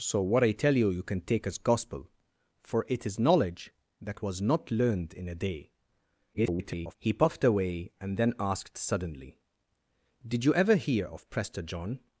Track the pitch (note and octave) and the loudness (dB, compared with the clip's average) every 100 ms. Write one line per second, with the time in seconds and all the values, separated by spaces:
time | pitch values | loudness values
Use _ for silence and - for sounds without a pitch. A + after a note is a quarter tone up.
0 | - G#2 F#2+ A#2+ A#2+ G#2 D3 C3+ G#2 F2+ | 0 0 2 4 4 4 2 4 2 0
1 | - F#2+ - A2+ G2+ - - A#2 - C#2 | -4 -6 0 -2 -2 -2 2 2 0 -12
2 | - _ _ _ _ _ - A#2 - B2 | -12 _ _ _ _ _ -4 -4 -2 -4
3 | A2+ G2+ B2 F3 F#2+ F2 - _ _ _ | -4 2 4 6 4 -2 -16 _ _ _
4 | G#2 - G2+ F#2 G2+ E3 - A2+ B2 G2 | -10 -6 -4 -2 0 0 0 0 2 0
5 | E2 F#2+ F2+ F2 G2 D#2+ - _ _ _ | -4 -8 -10 -4 -4 -4 -12 _ _ _
6 | _ _ _ - A2 F2 - E2+ E2+ - | _ _ _ -2 0 0 -4 -8 -8 -4
7 | A2 - D#3+ - B2+ G2+ F#2 F2 E2+ _ | -2 2 0 4 2 4 0 -4 -8 _
8 | G2 G2 A#2 - G2 F#2+ - - - G2 | -6 0 0 0 -2 -2 -6 -12 -4 -2
9 | F2 D2 - _ _ _ _ _ _ _ | -4 -8 -14 _ _ _ _ _ _ _
10 | _ _ A2+ A#2+ C3 E3 G3 G3+ D3 A#2 | _ _ -4 0 2 4 4 2 2 0
11 | F2 E2 _ - G#2+ - E2+ F2 F2 C#3 | 0 -8 _ -6 -4 -6 -6 -6 -6 -8
12 | _ _ | _ _